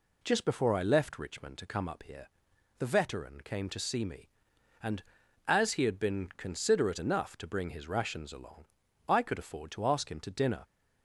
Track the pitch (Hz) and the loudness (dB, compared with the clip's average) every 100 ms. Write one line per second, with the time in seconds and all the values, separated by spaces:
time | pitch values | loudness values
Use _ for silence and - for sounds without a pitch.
0 | _ _ - 233 - - 123 98 92 151 | _ _ 0 2 2 2 4 4 6 4
1 | - - 73 - 69 67 - 104 92 76 | 4 -8 -10 -10 -12 -14 -6 -4 -4 -8
2 | - 69 - _ _ _ _ _ 127 190 | -12 -14 -16 _ _ _ _ _ 0 2
3 | 175 98 65 69 - 101 98 101 - 123 | 2 -4 -6 -14 -6 -4 -4 -4 -4 -4
4 | 101 71 - _ _ _ _ _ 110 104 | -4 -8 -18 _ _ _ _ _ -4 -4
5 | - _ _ _ - 180 220 - 123 92 | -6 _ _ _ 2 4 4 4 2 4
6 | 107 98 90 - 95 87 - 214 107 85 | 0 2 -4 -6 -8 -2 4 4 4 2
7 | 92 190 - - 85 98 87 82 73 113 | 0 0 -2 -8 -4 -2 -2 -6 -2 -2
8 | 110 85 73 67 64 73 78 _ _ _ | 0 -6 -10 -12 -14 -18 -20 _ _ _
9 | - 202 240 92 - 76 78 - 117 143 | 2 2 2 -4 -4 -10 -8 0 2 2
10 | - 78 - 92 135 107 - _ _ _ | -2 -8 -8 0 2 2 -6 _ _ _